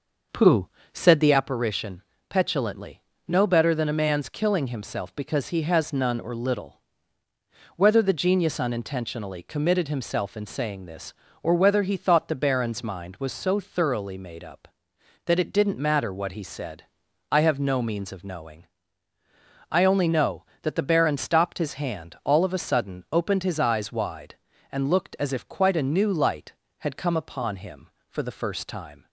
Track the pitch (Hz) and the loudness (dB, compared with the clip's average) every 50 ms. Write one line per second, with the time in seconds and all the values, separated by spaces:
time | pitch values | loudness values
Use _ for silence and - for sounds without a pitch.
0 | _ _ _ _ _ _ - - 226 180 135 101 90 _ _ _ - _ _ - | _ _ _ _ _ _ 0 2 4 4 4 2 0 _ _ _ -20 _ _ 2
1 | - 180 165 147 151 147 139 135 - - 135 117 120 110 104 - - 104 92 90 | 6 6 6 6 6 4 4 4 2 -2 -4 -2 -2 -2 -4 -4 -8 -8 -10 -12
2 | _ _ _ _ _ _ - 190 180 - - 147 120 107 - - 98 78 73 _ | _ _ _ _ _ _ -2 -2 -2 0 -2 -2 -2 -2 -4 -6 -10 -12 -14 _
3 | _ _ _ _ _ - 170 185 208 185 175 165 160 170 165 156 156 151 151 156 | _ _ _ _ _ -2 2 2 2 4 4 4 4 4 2 2 0 0 0 0
4 | 156 151 147 147 139 - - - 220 214 208 170 143 120 123 107 101 - - 110 | 0 0 0 -2 -2 -6 -6 -2 0 0 2 0 0 -2 -4 -6 -8 -6 -6 -6
5 | 92 - _ - 139 - 156 147 127 - 175 165 151 160 180 165 151 - 143 135 | -6 -6 _ -8 -4 0 -2 -2 -2 0 -2 -2 0 2 2 0 0 0 -2 0
6 | 131 123 120 117 - 107 120 117 120 131 123 110 82 71 _ _ _ _ _ _ | 0 0 0 -2 -4 -6 -6 -4 -2 -2 -2 -2 -4 -12 _ _ _ _ _ _
7 | _ _ _ _ _ _ _ _ _ _ _ _ - - _ - 185 214 202 226 | _ _ _ _ _ _ _ _ _ _ _ _ -20 -20 _ 4 4 6 6 6
8 | 208 185 180 - - 180 185 185 170 160 - - 135 120 120 120 117 - 143 127 | 4 4 0 2 2 2 4 4 2 0 0 0 -2 -2 -2 -4 -4 -4 -4 -4
9 | 120 - - 120 107 98 95 87 - - - 147 147 165 180 175 165 135 151 135 | -4 -4 -6 -6 -6 -6 -6 -8 -10 -6 -4 0 2 2 2 2 0 -2 -4 -4
10 | 120 - - 120 101 - - 110 107 - - - 123 107 101 95 92 87 82 78 | -4 -2 -2 -2 -2 -2 -6 -10 -10 -8 -4 -4 -4 -4 -4 -8 -10 -12 -12 -12
11 | - - - _ _ _ _ _ - 165 175 165 185 202 190 208 196 180 202 180 | -14 -16 -18 _ _ _ _ _ 0 0 2 6 4 4 4 4 0 0 -2 -2
12 | _ - 175 160 - - 156 127 147 139 131 127 123 117 113 - - 110 98 90 | _ 4 4 4 4 0 -2 0 2 2 2 2 0 -2 -2 -4 -4 -6 -6 -6
13 | 85 90 95 - 139 131 - - - 185 196 208 185 _ - - 170 147 127 107 | -8 -10 -8 -6 -6 -6 -6 -4 0 0 0 0 -2 _ -2 0 0 2 0 -2
14 | 101 101 95 95 95 87 82 85 87 80 71 _ - - _ _ _ _ _ _ | -2 -6 -8 -8 -8 -10 -10 -12 -12 -14 -16 _ -20 -20 _ _ _ _ _ _
15 | _ _ _ _ _ - 170 175 170 175 - 202 208 202 165 - 147 151 151 147 | _ _ _ _ _ 0 2 2 2 2 2 2 2 2 0 0 0 2 2 2
16 | 120 104 95 98 98 95 90 104 95 - - - 95 82 80 80 - _ _ _ | 0 -2 -4 -4 -6 -4 -4 -8 -10 -10 -8 -8 -8 -8 -10 -14 -18 _ _ _
17 | _ _ _ _ _ _ 143 151 156 160 143 139 139 139 135 127 120 113 107 101 | _ _ _ _ _ _ 2 4 4 4 2 2 0 0 0 0 0 -2 -2 -4
18 | 98 - 101 87 92 98 92 85 80 80 78 80 92 _ _ _ _ _ _ _ | -6 -8 -10 -10 -10 -10 -10 -10 -12 -14 -18 -18 -20 _ _ _ _ _ _ _
19 | _ _ _ _ _ _ _ _ _ _ _ - - _ - 165 185 190 196 196 | _ _ _ _ _ _ _ _ _ _ _ -20 -10 _ 0 4 4 4 4 4
20 | 180 165 165 160 139 104 90 82 _ _ _ _ - 156 - - 143 131 165 165 | 4 4 4 4 2 2 0 -4 _ _ _ _ -4 -2 -2 -2 0 2 4 4
21 | 165 156 147 135 - - 170 160 170 - - - 165 139 - - 147 131 107 87 | 4 4 2 -2 -2 2 4 2 2 2 0 -4 -4 -4 -2 -4 -4 -4 -4 -6
22 | 80 85 - - _ - 143 160 185 180 180 180 - - 139 123 104 101 92 90 | -10 -14 -18 -8 _ 2 4 4 4 2 -2 -4 -2 0 0 0 0 -2 -10 -12
23 | - _ - 170 165 - 202 190 180 185 160 147 139 120 113 110 104 - 117 113 | -8 _ -2 -2 0 2 -2 0 0 0 0 2 2 2 2 0 -2 -4 -4 -4
24 | 104 90 82 78 76 - - _ _ _ _ _ _ _ - 139 135 139 170 190 | -4 -4 -6 -10 -14 -18 -20 _ _ _ _ _ _ _ -4 -2 0 2 2 0
25 | - - - - 143 131 135 120 - _ - - 190 190 180 165 135 135 151 185 | 0 -4 -4 -4 -2 -2 -2 -4 -6 _ -2 0 2 2 2 2 0 0 2 2
26 | 214 208 196 156 143 117 82 78 _ - _ _ _ _ _ _ - 151 131 - | 2 2 2 2 2 0 0 -2 _ -20 _ _ _ _ _ _ -6 -6 -6 -2
27 | - 180 170 160 151 - - 135 123 110 101 95 90 92 73 67 67 _ _ _ | -2 0 0 0 -4 -4 -6 -4 -4 -4 -4 -6 -10 -12 -14 -14 -18 _ _ _
28 | _ _ _ - 127 123 - - - 104 95 - - - - 101 87 73 73 73 | _ _ _ -4 -4 -4 -6 -4 -4 -4 -4 -6 -10 -8 -10 -10 -10 -10 -16 -20
29 | _ _ | _ _